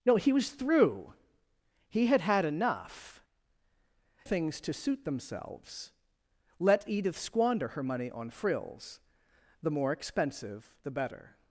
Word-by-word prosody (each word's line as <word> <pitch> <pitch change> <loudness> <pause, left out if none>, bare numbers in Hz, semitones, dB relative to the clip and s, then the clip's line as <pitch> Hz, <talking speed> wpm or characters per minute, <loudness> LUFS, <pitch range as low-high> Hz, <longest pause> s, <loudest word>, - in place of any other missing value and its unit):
No, 250 -1 +8
he 270 +6 +4
was 275 -1 +2
through, 285 +3 +3 0.8
he 230 +2 +3
had 270 +1 +6
had 200 -4 +3
enough. 160 +11 -3 1.0
Things 165 -7 -2
to 160 - -4
suit 275 - -3
themselves. 135 -5 -8 0.7
Let 200 +3 +5
Edith 200 -5 -1
squander 230 0 +1
her 145 - -7
money 125 -1 -3
on 115 0 -9
frills, 115 - -4 0.6
the 160 - 0
more 140 -1 0
expensive 110 -8 -5
the - - -7
better. - - -6
195 Hz, 125 wpm, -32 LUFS, -, 1.0 s, No